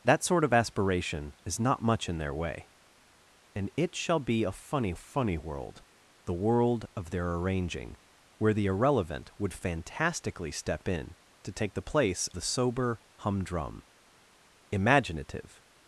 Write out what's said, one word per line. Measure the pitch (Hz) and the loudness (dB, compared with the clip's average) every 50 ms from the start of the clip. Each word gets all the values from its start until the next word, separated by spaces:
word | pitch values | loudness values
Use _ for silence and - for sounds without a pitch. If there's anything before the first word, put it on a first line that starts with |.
| - | 6
That | 123 143 165 - | 4 4 4 4
sort | - 185 170 151 | 2 2 4 4
of | 127 120 | 6 6
aspiration | 117 113 - - - 98 98 92 90 87 - - 76 73 73 - - - | 4 4 4 0 0 2 2 2 2 0 -2 -4 -6 -6 -8 -12 -10 -8
is | 98 87 - | -6 -4 0
not | 113 127 139 - | 2 0 0 2
much | 107 113 113 - - - | 2 2 2 2 0 -4
in | 85 | -4
their | 80 78 71 69 | -2 -2 -4 -2
way; | 76 82 80 60 - - - - - - - _ - _ _ _ _ _ _ _ - _ - _ | -4 -4 -4 -4 -8 -12 -18 -20 -20 -20 -20 _ -20 _ _ _ _ _ _ _ -20 _ -10 _
and | 104 95 - - | -6 -6 -4 -2
it | - 170 180 - | -2 -2 -2 -2
shall | - - - 170 160 | -6 0 0 0 0
be | 127 120 117 113 107 | 2 2 2 2 2
a | 92 | 0
funny | 95 - - - - 139 117 92 85 | -2 -6 -8 -4 -2 0 0 0 -2
funny | - - - - 143 127 107 87 | -4 -10 -6 -2 0 0 0 0
world, | 78 71 82 73 69 60 52 50 - - _ - - - _ _ - - | -2 -4 -6 -8 -8 -8 -10 -12 -18 -20 _ -20 -20 -20 _ _ -12 -6
the | - 90 | -4 -2
world | 87 98 110 117 120 120 120 120 113 107 - - | 0 2 2 4 4 4 4 2 0 -4 -8 -8
of | - 85 - | -10 -6 -4
their | - 90 87 87 85 | -4 -2 -2 0 0
arranging, | 85 87 92 95 95 90 80 - 69 58 57 - - - - - - - - - | 0 0 2 2 2 0 -2 -4 -6 -8 -10 -14 -16 -20 -20 -20 -20 -20 -20 -4
where | - 110 107 107 | 2 2 4 4
the | 107 101 | 4 2
Irrelevant | 95 95 98 120 143 143 117 87 78 80 62 58 - - - | 2 2 4 4 4 4 2 2 0 -4 -8 -8 -12 -6 -4
would | 101 95 - | -4 -4 -4
fantastically | - - 92 85 80 78 - - - 156 170 160 - - 107 - - 87 76 | -4 -4 -2 -2 -2 -6 -8 -4 0 0 0 0 -2 -6 -8 -6 -6 -8 -6
step | 76 - - - 82 76 - | -6 -6 -4 -4 -4 -2 -2
in | 101 92 80 64 - 82 _ _ - _ _ - | -2 -2 -2 -4 -8 -12 _ _ -20 _ _ -12
to | - | -12
take | 95 - 113 95 - | -4 -4 -4 -4 -4
the | 98 | -6
place | - - - 151 131 98 87 - - - - | -8 0 2 2 2 2 2 -2 -6 -6 -6
the | 90 | -8
sober | - - - 135 123 123 117 131 127 120 117 - - - - - | -6 -4 -2 0 0 0 0 0 -2 -2 -2 -4 -8 -20 -20 -6
humdrum | - 107 101 98 92 - 92 82 71 58 55 52 - - _ _ _ - _ - - _ _ _ _ - _ _ - _ | -4 -2 -2 -2 -2 -2 -4 -4 -4 -6 -10 -12 -16 -20 _ _ _ -20 _ -20 -20 _ _ _ _ -20 _ _ -10 _
Imaginative | - 95 98 113 139 143 110 - 85 76 69 - - - - - - - _ _ _ - _ | -2 2 4 6 6 6 6 2 -6 -6 -6 -6 -8 -10 -10 -12 -20 -20 _ _ _ -20 _